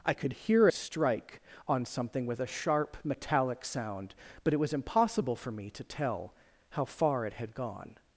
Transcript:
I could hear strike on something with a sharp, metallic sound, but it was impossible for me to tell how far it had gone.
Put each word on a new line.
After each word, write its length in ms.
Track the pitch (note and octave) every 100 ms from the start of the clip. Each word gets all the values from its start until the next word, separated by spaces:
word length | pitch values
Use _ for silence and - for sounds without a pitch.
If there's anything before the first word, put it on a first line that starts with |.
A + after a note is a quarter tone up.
I 80 | -
could 200 | C#3+ C#3
hear 340 | - - A3 G#3
strike 680 | - - D#3+ C#3+ A2 - - - - -
on 180 | C3 A#2+
something 400 | - A#2+ C3+ A#2+
with 140 | A#2
a 80 | B2+
sharp, 500 | - E3+ D3+ D3 -
metallic 600 | D3+ C#3 - C#3+ C3 A#2+
sound, 520 | - C3 A2 G2 F#2+ - - -
but 100 | -
it 60 | D3
was 140 | D3+
impossible 640 | D3 - A3+ A#3 - C3 A#2
for 160 | B2+
me 180 | G#2+ G2+
to 120 | -
tell 500 | - - C#3 F#2+ F2+ _ - _ _
how 140 | - C3
far 400 | - D#3+ C3 A2
it 80 |
had 200 | - A2+
gone. 440 | A2+ A#2+ F#2+ F#2 - _